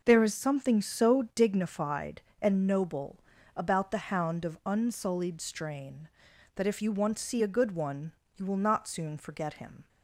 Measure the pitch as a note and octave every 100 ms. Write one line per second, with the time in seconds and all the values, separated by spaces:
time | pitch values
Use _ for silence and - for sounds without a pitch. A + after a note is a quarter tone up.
0 | - A#3 A3 - C4 C#4 C4 G#3+ - -
1 | A#3 C4+ A#3 - A3+ F#3+ F3 - D3 D3
2 | D3+ - _ _ G#3 G3 F#3+ F#3+ F3+ C#3+
3 | C#3 - _ - - - E3+ F#3+ G3 G#3
4 | - F#3+ E3 E3+ E3+ D#3+ G3 G#3 A#3 -
5 | F#3+ F3+ F3+ E3 - - D#3 C#3+ C3+ C3+
6 | D#3 _ - - _ - G3 G3+ G#3+ G3
7 | G#3 A3 - A#3+ G#3 G#3 A#3+ E3+ D3 C#3
8 | D#3+ _ _ - F#3+ G3 G#3 A3 - -
9 | D#3 D3+ - D3+ D3+ - A2+ A#2+ - _